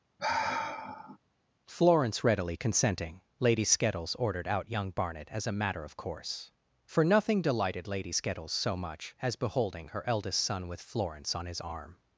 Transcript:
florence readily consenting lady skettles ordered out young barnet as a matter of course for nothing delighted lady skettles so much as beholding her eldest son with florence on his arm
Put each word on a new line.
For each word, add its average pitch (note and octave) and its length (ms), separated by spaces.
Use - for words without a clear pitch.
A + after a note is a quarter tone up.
florence D#3+ 580
readily F#2 320
consenting F#2 680
lady A#2 240
skettles F#2 520
ordered F2+ 320
out F#2+ 220
young G2+ 220
barnet E2 400
as G#2+ 160
a G#2+ 40
matter G2+ 320
of D2 120
course - 560
for - 180
nothing G3+ 380
delighted G2+ 460
lady G2 240
skettles E2+ 420
so - 240
much E2+ 480
as B2 140
beholding F#2+ 520
her - 180
eldest G2+ 360
son F#2 260
with F2 120
florence D#2+ 540
on F2 120
his F2 140
arm D#2+ 400